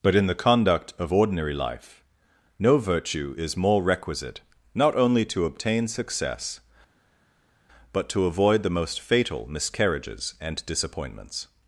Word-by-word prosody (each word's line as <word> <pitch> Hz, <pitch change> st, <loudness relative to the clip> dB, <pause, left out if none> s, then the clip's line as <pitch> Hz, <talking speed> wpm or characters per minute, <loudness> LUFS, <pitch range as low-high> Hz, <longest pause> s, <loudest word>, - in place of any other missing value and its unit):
But 95 Hz, -1 st, +5 dB
in 100 Hz, -1 st, +6 dB
the 90 Hz, -2 st, 0 dB
conduct 110 Hz, -9 st, +3 dB
of 90 Hz, +1 st, -4 dB
ordinary 95 Hz, -7 st, +2 dB
life, 70 Hz, -, -7 dB, 0.5 s
no 145 Hz, -, +6 dB
virtue 80 Hz, -, -2 dB
is 80 Hz, +2 st, -5 dB
more 100 Hz, +1 st, +3 dB
requisite, 90 Hz, 0 st, -2 dB, 0.3 s
not 150 Hz, +2 st, +4 dB
only 120 Hz, -3 st, +4 dB
to 110 Hz, -6 st, -1 dB
obtain 110 Hz, +6 st, -1 dB
success, 115 Hz, -, -4 dB, 1.3 s
but -, -, -2 dB
to 95 Hz, -, +1 dB
avoid 100 Hz, +5 st, +3 dB
the -, -, 0 dB
most 85 Hz, -2 st, -2 dB
fatal 120 Hz, 0 st, +1 dB
miscarriages -, -, -2 dB
and 80 Hz, 0 st, -6 dB
disappointments. -, -, -5 dB
95 Hz, 135 wpm, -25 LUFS, 85-110 Hz, 1.3 s, in